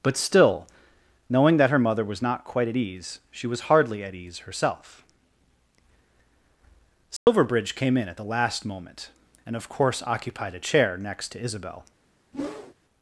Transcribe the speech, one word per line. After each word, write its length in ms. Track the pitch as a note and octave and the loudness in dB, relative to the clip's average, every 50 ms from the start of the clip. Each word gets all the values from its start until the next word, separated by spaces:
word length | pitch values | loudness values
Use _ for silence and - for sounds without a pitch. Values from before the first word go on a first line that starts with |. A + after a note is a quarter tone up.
| - | 0
But 140 | C3+ C3 | -2 -2
still, 500 | - - - - F#3+ E3 A2+ F2+ E2+ - - _ _ _ _ _ _ _ _ _ _ _ _ | -2 -4 4 8 8 8 8 6 0 -10 -16 _ _ _ _ _ _ _ _ _ _ _ _
knowing 280 | B2 C3 C#3+ D#3 E3 | 4 6 6 6 8
that 120 | D3+ C#3 B2+ | 6 6 6
her 100 | D3 C#3 | 6 4
mother 240 | A#2+ A2+ A2 A2+ G#2+ | 2 2 2 0 -2
was 180 | G2+ G#2 F#2 | -4 -4 -4
not 220 | B2 A#2+ - - - | -2 -4 -4 -4 -8
quite 240 | - - B2 A#2+ | -6 -2 -2 -2
at 100 | A#2 A#2 | 0 0
ease, 420 | B2+ A#2 F#2+ F#2 F#2 E2+ - - - _ _ | -2 -4 -4 -6 -12 -14 -16 -16 -18 _ _
she 180 | - - - | -14 -8 -6
was 140 | A#2+ A#2+ A#2+ | -6 -6 -6
hardly 420 | - - D3+ D#3+ D3 A#2+ G#2+ G2+ G2 | 2 4 4 4 4 2 -4 -8 -10
at 120 | G2 F#2 | -10 -12
ease 240 | F2+ F2+ F2 E2+ - | -12 -14 -14 -16 -16
herself. 640 | - - - - D#3 C3+ E2+ - - - - - _ _ _ _ _ _ _ _ _ _ _ _ _ _ _ _ _ _ _ _ _ _ _ _ _ _ _ _ _ _ _ _ _ _ _ _ _ _ _ _ _ _ | -16 -14 -6 -4 -2 -2 -4 -6 -14 -20 -20 -20 _ _ _ _ _ _ _ _ _ _ _ _ _ _ _ _ _ _ _ _ _ _ _ _ _ _ _ _ _ _ _ _ _ _ _ _ _ _ _ _ _ _
Silverbridge 640 | - - _ A#3+ A3+ G#3 C#3+ G#2+ B2 A2+ G#2 - - | -18 2 _ 4 4 4 2 2 2 -2 -2 -4 -6
came 220 | - C3 C3 B2+ | -2 0 2 2
in 120 | B2+ A2 F2+ | 0 0 -4
at 80 | F2+ | -10
the 80 | - G#2+ | -12 -8
last 420 | G2+ A2+ A#2+ A#2+ A2+ - - - | -6 -2 -2 -2 -2 -2 -6 -8
moment, 440 | G#2+ G2 F#2 F2 - - - - - _ _ _ _ _ _ _ | -8 -10 -10 -12 -16 -18 -20 -20 -20 _ _ _ _ _ _ _
and 100 | A#2 A#2 | -10 -10
of 120 | A2+ - | -10 -10
course 360 | - - - C#3+ B2+ A#2+ - - | -12 0 2 2 2 2 -2 -4
occupied 480 | B2 A#2 G#2+ - B2 - - A2 G2 F2+ | -4 -4 -4 -6 -10 -10 -10 -10 -10 -10
a 60 | F2+ | -10
chair 380 | - - - D3+ B2 G2 F2+ | -6 2 4 4 4 4 0
next 320 | F#2 G2+ G#2 F#2 - - - | -6 -8 -10 -10 -10 -12 -12
to 100 | - - | -12 -10
Isabel. 460 | A2+ A#2+ G#2 G2+ F2 F2 - F2+ - _ _ _ _ _ _ _ _ _ - C#4 C#4+ D4 - A4 F#4+ F#4 _ _ _ _ _ _ | -8 -8 -8 -8 -12 -14 -14 -16 -20 _ _ _ _ _ _ _ _ _ -10 -10 -10 -10 -10 -14 -18 -20 _ _ _ _ _ _